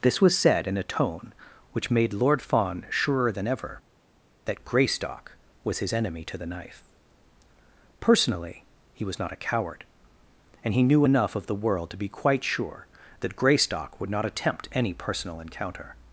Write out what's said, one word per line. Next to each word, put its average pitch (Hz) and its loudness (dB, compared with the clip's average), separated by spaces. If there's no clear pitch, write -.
This - 4
was 185 6
said 98 4
in 95 -2
a 95 -2
tone - -4
which - -4
made 117 2
Lord 127 2
Fawn 92 0
surer 127 0
than 98 -4
ever - -6
that - -6
Greystock - 0
was 101 -2
his 98 -2
enemy 92 -2
to - -10
the 82 -8
knife. 87 -12
Personally, 95 2
he 113 -6
was 95 -6
not 85 -4
a 82 -12
coward; 95 -4
and 107 0
he 123 4
knew 143 6
enough 131 4
of 101 -4
the 107 -2
world 101 0
to 98 -12
be 98 -6
quite 139 0
sure - -6
that - -6
Greystock 131 2
would 98 -6
not 104 -2
attempt - -4
any 113 0
personal 87 -6
encounter. - -10